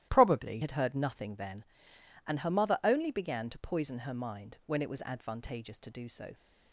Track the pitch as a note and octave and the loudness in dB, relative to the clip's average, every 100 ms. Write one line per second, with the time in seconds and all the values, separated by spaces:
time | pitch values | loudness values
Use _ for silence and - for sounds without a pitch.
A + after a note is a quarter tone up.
0 | _ - A3+ C#3 G#2+ A2 D3 C#3 B2+ C3+ | _ 8 8 8 2 -4 -4 0 0 0
1 | C#3 - G#2+ G2+ G2 G2 - _ - - | -2 -2 -10 -6 -8 -8 -14 _ -20 -20
2 | - - - D3+ E3+ F#3+ G#3 G3 G#3+ C#4 | -20 -14 -4 -2 2 2 4 4 4 4
3 | D#4+ A3 F3 A#2+ A#2 - - C#3 D3 B2 | 2 -4 -4 -4 -4 -8 -4 -2 -2 -4
4 | B2 B2 B2 G2+ G2+ - - D3+ D3 C3+ | -6 -4 -6 -8 -12 -18 -4 -2 -2 -4
5 | - B2+ - A2+ - B2 A2+ G#2 - B2 | -6 -6 -6 -8 -6 -8 -8 -12 -12 -10
6 | A#2+ - - - _ _ _ | -8 -8 -10 -14 _ _ _